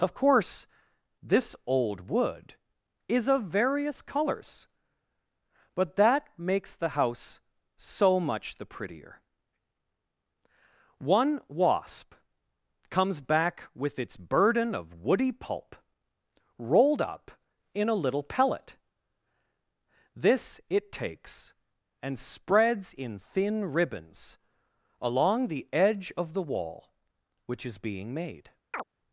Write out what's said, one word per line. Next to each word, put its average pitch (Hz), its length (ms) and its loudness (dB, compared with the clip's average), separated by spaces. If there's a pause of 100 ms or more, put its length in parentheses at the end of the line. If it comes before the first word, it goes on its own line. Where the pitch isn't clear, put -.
Of 185 140 0
course 262 500 2 (560)
this 190 340 0 (120)
old 107 420 0
wood 131 460 -2 (520)
is 233 220 2
of 269 140 2
various 262 580 -2
colors, - 680 -4 (1080)
but 185 200 -2
that 247 340 4 (100)
makes 185 360 -2
the 147 220 -2
house 123 420 -2 (380)
so 185 420 4
much 127 360 -2
the 104 100 -12
prettier. 85 560 -14 (1800)
One 240 500 2
wasp 147 680 0 (760)
comes 185 320 0
back 160 540 0
with 139 240 -4
its - 180 -8
burden 214 560 2
of 85 260 -8
woody 190 320 2
pulp - 440 -8 (840)
rolled 208 440 4
up - 300 -6 (440)
in 208 120 0
a 220 140 0
little 139 220 0
pellet. - 540 -2 (1400)
This 185 520 2
it - 240 -2
takes - 640 -10 (480)
and 135 160 -6
spreads 214 760 2
in 117 260 -8
thin 208 460 -2
ribbons 123 760 -4 (600)
along 170 480 0
the 151 240 -6
edge 190 460 2
of 165 160 -6
the 185 100 -2
wall 87 480 -6 (540)
which 123 220 -6
is 107 100 -8
being 107 380 -8
made. 147 360 -10 (600)